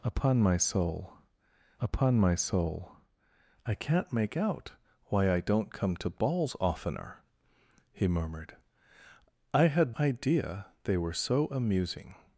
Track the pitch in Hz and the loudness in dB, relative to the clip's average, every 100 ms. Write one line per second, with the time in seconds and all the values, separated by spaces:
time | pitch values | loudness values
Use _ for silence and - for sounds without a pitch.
0 | - - 135 127 101 90 - 98 85 82 | -4 0 2 4 4 4 2 0 0 -4
1 | 92 - _ _ _ _ _ _ - - | -10 -18 _ _ _ _ _ _ -4 0
2 | 131 123 92 87 - 95 85 82 90 - | 2 4 4 2 0 0 0 -4 -12 -20
3 | _ _ _ _ _ _ - 104 - 165 | _ _ _ _ _ _ -8 -6 0 -2
4 | - 117 107 160 214 65 - - _ _ | 0 -2 -2 -2 -4 -4 -12 -20 _ _
5 | _ 101 95 90 87 107 - - 98 87 | _ 2 4 2 2 0 0 -4 -2 -2
6 | 90 - 117 180 147 - 92 87 90 69 | -6 -2 -2 0 -2 0 -2 -2 -6 -6
7 | 50 - _ _ _ _ _ _ _ - | -10 -16 _ _ _ _ _ _ _ -2
8 | 95 85 80 80 80 - _ _ _ - | 0 0 -2 -8 -14 -20 _ _ _ -20
9 | - - _ _ _ 135 165 151 143 113 | -20 -20 _ _ _ 2 2 4 0 2
10 | 147 123 135 160 - 92 - _ - 92 | 0 0 0 0 0 -8 -12 _ 0 0
11 | 82 82 - 131 151 139 117 95 90 - | 0 -4 -2 0 0 -2 0 0 0 -6
12 | - - _ | -14 -20 _